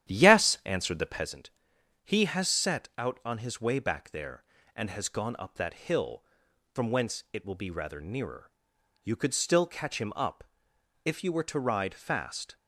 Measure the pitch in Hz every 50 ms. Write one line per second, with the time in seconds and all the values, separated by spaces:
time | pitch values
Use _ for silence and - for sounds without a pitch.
0 | _ - 95 104 151 196 220 202 - - - - _ - 95 92 - - 90 78
1 | 80 - - - - - - 67 - - _ _ _ _ _ _ _ _ _ _
2 | _ - 196 214 214 160 - 185 185 - - - - 196 165 - - - _ -
3 | 120 127 127 - _ 117 120 107 117 123 - - 110 117 127 135 117 - 82 73
4 | - - - 78 73 67 62 - _ _ _ _ _ _ _ - 110 104 95 104
5 | 98 - - 113 104 117 123 - - - _ - 90 85 - - - - 175 139
6 | 82 62 58 - _ _ _ _ _ _ _ _ _ _ _ - 120 113 120 127
7 | 120 110 - - - _ - 104 - 98 95 95 101 90 85 82 76 76 - 76
8 | 76 87 113 135 120 76 60 - - - _ _ _ _ _ _ _ _ _ _
9 | _ 101 113 - - 135 - - - - 175 170 175 170 - - 156 143 - -
10 | 113 104 - - 135 98 - _ - _ _ _ _ _ _ _ _ _ _ _
11 | _ 156 156 - - 185 160 165 160 - - 147 127 123 110 98 95 95 - -
12 | - - 156 104 65 - - - - - - _ _